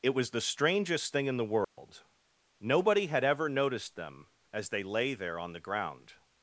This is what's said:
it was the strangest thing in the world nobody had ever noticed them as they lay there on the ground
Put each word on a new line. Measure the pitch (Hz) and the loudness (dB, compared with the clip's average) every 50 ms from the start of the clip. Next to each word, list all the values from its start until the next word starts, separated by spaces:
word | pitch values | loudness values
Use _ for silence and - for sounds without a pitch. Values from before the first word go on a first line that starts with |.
| - | 2
it | 131 127 | 2 2
was | 131 127 - | 2 0 0
the | - 117 | -2 -2
strangest | - - - - 143 160 185 208 202 170 170 151 - - - | -2 -2 0 2 2 2 4 2 0 0 -2 -2 -2 -2 -2
thing | 143 139 | 0 0
in | 139 131 | 0 0
the | 123 113 | 0 -2
world | 104 107 110 98 - _ - - - - - - _ _ _ _ _ _ _ _ _ _ _ | 2 2 2 2 0 _ -20 -20 -20 -20 -20 -20 _ _ _ _ _ _ _ _ _ _ _
nobody | 101 117 139 175 185 214 208 202 202 | 0 2 2 4 6 4 4 4 2
had | 151 151 131 123 | 2 0 2 4
ever | 139 147 139 160 151 | 4 2 2 0 0
noticed | 135 135 139 135 127 104 - - _ | 2 2 2 2 0 -2 -6 -8 _
them | 87 82 73 67 71 - _ _ _ _ _ - | -10 -10 -10 -12 -16 -20 _ _ _ _ _ -8
as | 107 101 - | -6 -4 -4
they | - 101 95 | -4 -4 -4
lay | 95 104 113 123 139 131 | -2 0 0 0 0 -2
there | 98 95 87 85 | -4 -4 -6 -4
on | 85 87 87 | -6 -6 -8
the | 85 85 | -10 -10
ground | 80 - 101 107 98 80 69 64 60 - - _ _ _ _ _ | -6 -4 -2 -2 -2 -4 -6 -12 -18 -20 -20 _ _ _ _ _